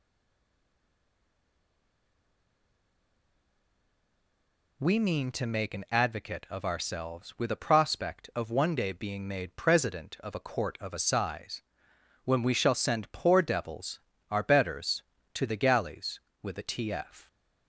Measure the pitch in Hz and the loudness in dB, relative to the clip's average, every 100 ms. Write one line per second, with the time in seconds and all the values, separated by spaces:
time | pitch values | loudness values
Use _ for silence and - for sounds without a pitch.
0 | _ _ _ _ _ _ _ _ _ _ | _ _ _ _ _ _ _ _ _ _
1 | _ _ _ _ _ _ _ _ _ _ | _ _ _ _ _ _ _ _ _ _
2 | _ _ _ _ _ _ _ _ _ _ | _ _ _ _ _ _ _ _ _ _
3 | _ _ _ _ _ _ _ _ _ _ | _ _ _ _ _ _ _ _ _ _
4 | _ _ _ _ _ _ _ _ 143 220 | _ _ _ _ _ _ _ _ 2 2
5 | 208 156 131 - 120 110 107 101 - 117 | 2 2 -2 -2 -2 0 -2 -6 -2 2
6 | 120 110 - 85 - 98 95 87 - 85 | 2 -2 -8 -10 -8 -4 -2 -2 -4 -6
7 | 82 85 - - 117 110 - 156 151 - | -6 -10 -14 -6 -4 -4 4 4 4 -2
8 | 90 - - 120 110 120 165 143 98 92 | -6 -8 -8 -6 -2 0 2 0 -2 -4
9 | 104 101 98 95 92 - - 165 120 85 | -6 -6 -6 -6 -6 0 4 4 4 -4
10 | 78 - 107 98 - - 104 - 95 87 | -10 -12 -8 -8 -6 -2 -4 -4 -10 -4
11 | - 120 92 78 - - _ _ _ _ | 0 0 -2 -6 -12 -16 _ _ _ _
12 | _ _ - 131 120 120 143 123 - 117 | _ _ 0 2 2 2 2 2 0 -2
13 | 101 - 170 185 156 92 82 80 - - | -4 0 6 6 4 -2 -2 -10 -10 -14
14 | _ _ _ 104 - 143 98 73 - - | _ _ _ -2 6 6 4 -4 -6 -6
15 | _ _ _ - 117 107 131 123 85 85 | _ _ _ -4 -2 2 4 4 2 -10
16 | - - _ _ 101 92 - - 110 87 | -14 -14 _ _ -8 -6 -8 -4 -4 -4
17 | - - - _ _ _ | -6 -16 -20 _ _ _